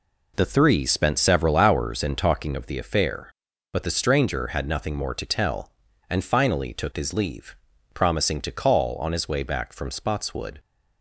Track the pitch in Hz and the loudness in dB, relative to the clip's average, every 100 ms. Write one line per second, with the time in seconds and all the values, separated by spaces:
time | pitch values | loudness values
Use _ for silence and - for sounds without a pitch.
0 | _ _ _ - 92 139 151 90 64 - | _ _ _ -2 0 4 4 4 0 0
1 | 76 76 - 87 80 76 104 71 58 57 | 0 2 4 4 4 6 4 4 0 -4
2 | 71 69 87 76 76 67 - 67 - 104 | -4 0 0 0 -2 -6 -6 -8 -2 0
3 | 76 - - _ _ _ _ - 85 - | 0 -4 -14 _ _ _ _ -4 -2 0
4 | - 143 127 67 62 73 69 76 78 73 | 2 4 4 0 -2 -4 -2 -4 -2 -4
5 | 67 64 - - 95 52 - _ _ _ | -4 -4 -4 -2 0 -2 -8 _ _ _
6 | _ 92 - 123 135 78 64 - - - | _ -2 2 2 2 0 -4 -6 -6 -4
7 | 71 92 95 62 - - _ _ _ - | -2 -2 -2 -4 -16 -20 _ _ _ 2
8 | 90 80 - 76 76 - 135 101 62 - | 2 2 0 -2 -4 -2 2 2 0 -4
9 | 80 82 - 73 69 69 58 - 69 - | -4 -4 -2 -4 -2 -4 -6 -8 -10 -6
10 | - 107 - 65 53 76 _ _ _ _ | -4 -4 -4 -8 -10 -12 _ _ _ _